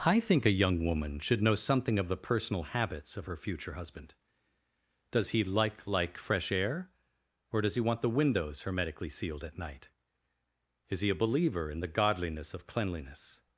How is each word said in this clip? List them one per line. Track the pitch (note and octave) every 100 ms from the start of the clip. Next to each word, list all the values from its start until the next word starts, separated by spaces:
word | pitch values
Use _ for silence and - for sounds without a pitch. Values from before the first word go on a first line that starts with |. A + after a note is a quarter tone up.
I | - G#3+
think | - E3 A2+
a | F#2+
young | F#2+ E2+
woman | E2 D#2+ D2+ D2
should | - A2+
know | A2
something | G#2 - C3 B2 G#2
of | F2+
the | F2+
personal | - A#2 - F#2+
habits | D#2+ B2 A2+ D2+ - -
of | F2+
her |
future | E2+ - E2 -
husband. | D2+ E2 - D2 _ _ _ _ _ _ _ _ _ _
Does | A#2+ G2
he | A2+
like | F#2+ G2+ A2 - -
like | F#2+ F2 -
fresh | - G2 -
air, | F#2+ G2+ D#3+ F#3 _ _ _ _ _ _
or | A2
does | G#2
he | A2+
want | A2+ A#2
the | B2 A#2+
windows | D3+ G2 D#2 D2
hermetically | - F#2 E2 - E2+
sealed | - F2+ D2
at | D2+ -
night. | D#2+ C#2 - _ _ _ _ _ _ _ _ _ _
Is | F2+
he | G2+
a | E2+
believer | A2+ C3+ E3+ F2+ D#2
in | D#2
the | E2+
godliness | D#2+ G#2+ F2+ F2 D#2 D2+
of | F2
cleanliness? | - - G2 E2+ C#2 C#2 - - _